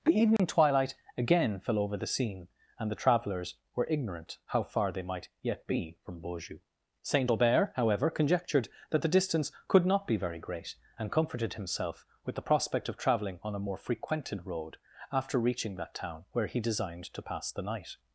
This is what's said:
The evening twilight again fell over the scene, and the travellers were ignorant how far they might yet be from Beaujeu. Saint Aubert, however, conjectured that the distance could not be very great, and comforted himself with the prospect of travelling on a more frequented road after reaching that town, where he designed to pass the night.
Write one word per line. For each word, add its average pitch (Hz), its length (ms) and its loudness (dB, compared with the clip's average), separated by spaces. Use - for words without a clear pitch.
The 180 160 4
evening 220 280 4
twilight 139 480 4
again 127 440 2
fell 107 180 0
over 104 180 0
the 98 120 -4
scene, 98 400 -4
and 107 100 -2
the 104 60 -2
travellers 101 640 0
were 123 120 0
ignorant 107 600 -4
how 113 160 0
far 101 280 0
they 90 120 -4
might 90 260 -6
yet 117 240 -2
be 85 360 -4
from 87 160 -10
Beaujeu. 85 400 -8
Saint 131 280 2
Aubert, 120 460 4
however, 113 340 2
conjectured 151 600 2
that 156 100 2
the 156 80 0
distance 160 420 2
could 180 180 6
not 190 220 2
be 117 100 2
very 87 220 -2
great, 85 380 -8
and 110 120 -4
comforted 120 440 0
himself 92 500 -6
with 110 120 -6
the 131 60 -6
prospect - 440 0
of 135 100 -6
travelling 104 460 0
on 104 120 -4
a 98 100 -4
more 98 140 -4
frequented 117 680 -4
road 82 320 -6
after 131 260 0
reaching 113 380 0
that 82 180 -8
town, 82 380 -8
where 110 140 0
he 123 140 -2
designed 98 440 -4
to - 180 -10
pass - 280 -8
the - 120 -6
night. 98 340 -8